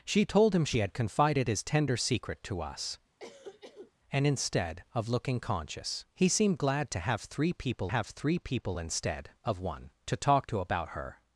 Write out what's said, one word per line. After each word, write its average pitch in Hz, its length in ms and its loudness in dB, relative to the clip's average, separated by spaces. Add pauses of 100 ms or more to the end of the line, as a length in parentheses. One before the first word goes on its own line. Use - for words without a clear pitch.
She 202 220 4
told 202 300 6
him 165 100 4
she 127 140 0
had 101 160 0
confided 135 520 2
his 110 140 0
tender 151 340 2
secret - 500 -2
to 92 140 -4
us, - 380 -6 (1120)
and 139 160 2
instead 90 560 0 (120)
of 113 160 -2
looking 123 300 0
conscious - 760 -6
he 185 120 4
seemed 196 300 4
glad 143 360 0
to 92 80 -2
have 117 200 0
three 160 320 -2
people 101 400 -4
have 104 200 0
three 165 320 0
people 101 400 -4
instead 82 540 -4 (120)
of 98 160 -2
one 69 300 -6 (160)
to - 100 0
talk 139 320 4
to 107 120 -2
about 87 300 -2
her. - 320 -10 (140)